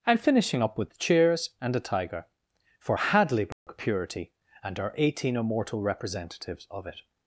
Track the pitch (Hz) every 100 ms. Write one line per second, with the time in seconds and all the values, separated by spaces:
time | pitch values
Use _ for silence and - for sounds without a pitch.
0 | - 233 - 262 - 131 110 - 104 _
1 | - 170 165 165 - _ 127 123 - 95
2 | 90 85 - _ _ _ _ _ - 104
3 | - 208 175 120 98 - - - - 98
4 | 87 - 85 _ _ - 101 98 101 -
5 | 151 - 135 123 113 110 107 110 101 95
6 | 107 95 85 - - 87 - 98 92 -
7 | _ _